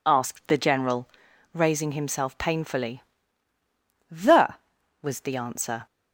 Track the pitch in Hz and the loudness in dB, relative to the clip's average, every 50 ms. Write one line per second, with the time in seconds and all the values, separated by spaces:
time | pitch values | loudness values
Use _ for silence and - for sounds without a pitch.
0 | _ 156 147 131 127 - - - _ - 156 131 - 160 139 135 131 127 123 123 | _ 4 2 2 2 -2 -10 -14 _ 0 0 2 2 2 2 2 0 -2 -2 -2
1 | 123 _ _ _ _ _ _ _ _ _ _ 165 165 160 156 151 156 151 135 147 | -4 _ _ _ _ _ _ _ _ _ _ 0 0 0 2 0 -4 -4 -4 -4
2 | 147 139 - - 135 131 - _ - 170 165 160 156 - - 131 123 117 123 131 | -6 -6 -4 -4 -4 -4 -4 _ -4 -2 -2 -2 -4 -4 -4 -4 -4 -4 -8 -14
3 | _ _ _ _ _ _ _ _ _ _ _ _ _ _ _ _ _ _ _ _ | _ _ _ _ _ _ _ _ _ _ _ _ _ _ _ _ _ _ _ _
4 | _ _ 165 160 185 262 330 269 - - - _ _ _ _ _ _ _ _ _ | _ _ -14 0 6 6 8 8 6 2 -2 _ _ _ _ _ _ _ _ _
5 | - 143 127 - _ 143 131 127 120 120 - - - - 117 113 110 _ _ _ | -8 -8 -8 -6 _ -6 -4 -4 -6 -6 -6 -8 -6 -6 -6 -8 -8 _ _ _
6 | _ _ | _ _